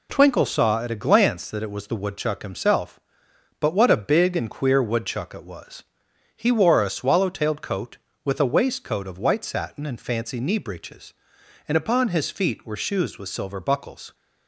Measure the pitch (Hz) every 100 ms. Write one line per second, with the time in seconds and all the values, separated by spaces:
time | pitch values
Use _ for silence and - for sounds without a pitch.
0 | _ - 285 208 139 - 113 113 117 110
1 | 117 214 180 87 - 107 107 104 - 110
2 | 101 98 117 101 101 95 202 156 92 _
3 | _ _ _ _ _ _ 151 180 233 135
4 | 98 156 180 175 113 - 131 135 113 117
5 | 104 104 90 90 87 85 - - _ _
6 | _ _ _ _ 240 233 180 139 101 -
7 | 123 170 190 185 151 147 - 98 123 -
8 | _ _ 139 135 131 151 262 - - 104
9 | 95 87 120 220 - 98 85 - 151 120
10 | - 117 117 123 135 208 117 87 - 113
11 | - _ _ _ - - - 151 156 247
12 | 240 170 - - 185 110 117 107 - 202
13 | 123 - 98 - 98 95 92 139 - 120
14 | - _ _ _